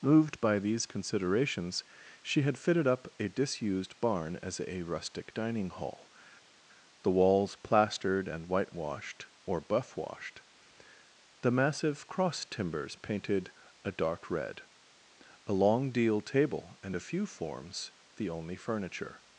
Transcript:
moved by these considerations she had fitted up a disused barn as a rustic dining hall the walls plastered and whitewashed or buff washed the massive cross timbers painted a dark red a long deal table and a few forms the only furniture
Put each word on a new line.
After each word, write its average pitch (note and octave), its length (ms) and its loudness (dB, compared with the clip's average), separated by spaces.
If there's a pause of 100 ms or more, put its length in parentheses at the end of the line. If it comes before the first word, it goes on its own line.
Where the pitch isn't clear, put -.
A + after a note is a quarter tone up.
moved D3+ 380 6
by G#2+ 160 4
these G#2 300 0
considerations F#2+ 960 0 (400)
she - 180 0
had C3+ 160 0
fitted E3+ 300 2
up B2+ 320 0
a G#2 100 0
disused G2+ 720 -2
barn F2+ 360 0
as - 300 -8
a F#2 140 -6
rustic E2+ 540 -8
dining A2 380 -4
hall - 380 -10 (920)
the G2+ 100 2
walls F#2+ 440 6
plastered G2 720 2
and E2 180 -8
whitewashed F2 800 -4 (220)
or F2 120 -2
buff A2 380 -2
washed - 460 -10 (1000)
the B2+ 100 2
massive C#3 560 0
cross - 380 -2
timbers D#2 520 -6
painted G2+ 540 -4 (320)
a G2+ 80 -4
dark E2+ 380 -4
red C#2 340 -6 (840)
a G#2+ 60 -2
long A2 380 4
deal A2+ 300 2
table A#2 640 0
and F#2+ 120 -6
a F2 80 -2
few F#3+ 280 -4
forms D2+ 640 -10 (260)
the F#2+ 140 -4
only E2 260 -6
furniture - 640 -6 (180)